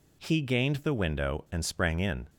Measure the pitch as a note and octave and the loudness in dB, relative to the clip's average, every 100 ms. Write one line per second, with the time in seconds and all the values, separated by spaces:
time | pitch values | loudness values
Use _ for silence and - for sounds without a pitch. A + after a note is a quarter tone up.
0 | _ _ - D#3+ C3 B2 C3+ C#3+ D#3+ B2+ | _ _ 0 0 2 2 2 0 -2 0
1 | E2+ D2 C#2 D2 - E2+ - - F2 E2 | 0 0 0 -2 -4 -4 -4 0 0 2
2 | G2 C2+ - | 0 -2 -8